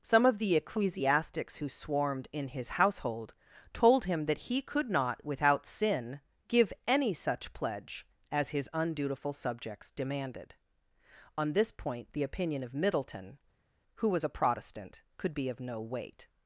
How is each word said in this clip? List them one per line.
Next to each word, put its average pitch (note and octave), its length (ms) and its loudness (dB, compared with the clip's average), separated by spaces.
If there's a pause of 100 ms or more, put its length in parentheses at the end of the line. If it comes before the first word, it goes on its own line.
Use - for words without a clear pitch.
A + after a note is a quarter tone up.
Some A#3 220 6
of A#3+ 140 4
the G3 160 4
ecclesiastics D#3 1000 0
who D3 120 -4
swarmed C#3+ 640 -2
in C#3+ 180 -6
his C3 200 -4
household A#2 680 0 (360)
told A#3 340 6
him E3 200 0
that D3+ 240 -2
he C4 140 -2
could C#4+ 260 -2
not C3 340 0
without C#3+ 440 2
sin C#3+ 540 0 (260)
give A#3 260 4 (140)
any C4 260 2
such - 400 -2
pledge - 540 -6 (240)
as D3 180 0
his C#3 240 -2
undutiful C#3+ 580 -2
subjects A#2 600 -6
demanded. C3+ 640 -6 (800)
On D3+ 160 0
this G#3+ 180 2
point - 420 -8
the D3 100 -2
opinion D#3 400 -2
of A#2+ 100 -10
Middleton, C#3 640 -2 (600)
who - 140 0
was D#3+ 140 2
a D3 40 -2
Protestant, - 760 -2 (140)
could E3 160 -4
be C3+ 160 -2
of A#2 100 -6
no B2 220 -6
weight. - 480 -8 (160)